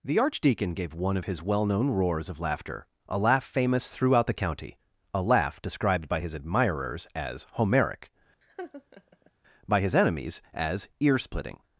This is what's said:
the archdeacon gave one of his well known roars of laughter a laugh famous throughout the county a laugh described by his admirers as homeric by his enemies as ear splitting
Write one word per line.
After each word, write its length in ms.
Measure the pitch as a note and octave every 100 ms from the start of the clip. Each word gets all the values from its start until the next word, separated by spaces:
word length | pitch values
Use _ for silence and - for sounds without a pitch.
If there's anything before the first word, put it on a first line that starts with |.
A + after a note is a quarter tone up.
the 140 | A2+ E3+
archdeacon 560 | C#4+ - D3 A#2 F#2
gave 220 | E2+ F2
one 240 | E2+ F#2 G2
of 80 |
his 180 | F2+ E2+
well 240 | F2 G#2 G#2
known 240 | G2+ C#3
roars 400 | G2 F2+ D#2+ D2+
of 100 | D#2
laughter 460 | E2 D2 - G#1 - _ -
a 100 | G2
laugh 260 | G#2+ C3
famous 480 | - C3+ B2+ B2+ -
throughout 360 | - C3 B2 A#2
the 60 |
county 440 | - F2+ D#2 B1+ - _ _ _
a 120 | G2
laugh 360 | F#2 A#2+ C#2+ -
described 480 | G2 - G#2 F2+ D#2
by 120 | E2+
his 160 | E2+
admirers 760 | D2+ D2+ G#2 A#2 D2+ B1+ D2 - -
as 300 | C2+ A#1+ -
homeric 580 | - G#2 C3 E2 - - _ _ _ _ - F4 C#4+ _ - _ _ _ _ _ _ -
by 140 | G#2
his 120 | G2
enemies 480 | C#3 F3 D#2+ C2 - -
as 380 | - D#2+ G2 - _
ear 200 | D3 C3
splitting 400 | - E2 C2+ G1+ _